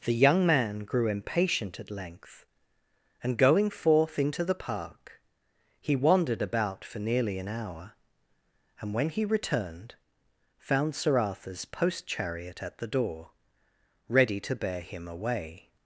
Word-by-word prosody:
The 120 - +1
young 140 +10 +6
man 120 -10 +3
grew 115 +3 0
impatient 105 - 0
at - - -11
length, 95 -4 -11 0.8
and 125 -1 -2
going 155 - +6
forth 160 -4 +3
into 145 +4 0
the 185 +2 0
park, - - -9 0.6
he 145 - 0
wandered 150 -2 +3
about 105 -4 -2
for - - -11
nearly 110 -1 0
an 95 +1 -7
hour, 105 -6 -8 0.9
and 105 0 -6
when 140 +7 +1
he 215 +7 -1
returned, 115 - -2 0.6
found 140 +2 0
Sir 145 -5 +3
Arthur's 95 -4 -4
post - - -2
chariot 85 +2 -5
at 90 - -9
the 115 - -5
door, 110 -10 -2 0.8
ready 120 -5 +5
to 100 - -4
bear 90 -1 -4
him 85 0 -11
away. 90 -2 -6
115 Hz, 140 wpm, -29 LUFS, 95-145 Hz, 0.9 s, young